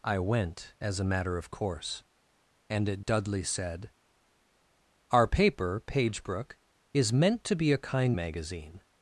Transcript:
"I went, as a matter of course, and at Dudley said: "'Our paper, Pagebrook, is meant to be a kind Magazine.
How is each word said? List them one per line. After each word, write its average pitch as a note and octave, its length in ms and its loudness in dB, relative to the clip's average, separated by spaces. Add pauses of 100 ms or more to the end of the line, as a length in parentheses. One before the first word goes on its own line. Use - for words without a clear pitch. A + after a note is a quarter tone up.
"I G#2+ 140 0
went, F#2+ 640 -2
as G2+ 180 -2
a G2 60 0
matter F#2 320 0
of - 140 -8
course, - 520 -6 (680)
and G#2 180 0
at G2 160 -6
Dudley G2+ 400 0
said: F2+ 460 -6 (1200)
"'Our A#2+ 180 6
paper, G#2+ 580 2
Pagebrook, A2+ 720 -4 (380)
is A#2+ 180 2
meant F3+ 320 4
to G#3 120 0
be D#3+ 140 2
a C#3 160 0
kind B2+ 300 2
Magazine. E2 680 -4 (200)